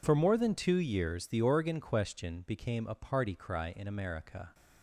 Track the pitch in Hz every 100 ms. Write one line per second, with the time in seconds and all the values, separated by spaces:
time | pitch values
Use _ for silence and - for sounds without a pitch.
0 | - 151 170 226 233 190 - 180 160 98
1 | 82 87 - 113 117 151 160 160 - 113
2 | 98 - 87 85 90 110 - 117 110 107
3 | - 135 113 87 - 87 82 - 101 101
4 | 95 80 - 95 92 - _ _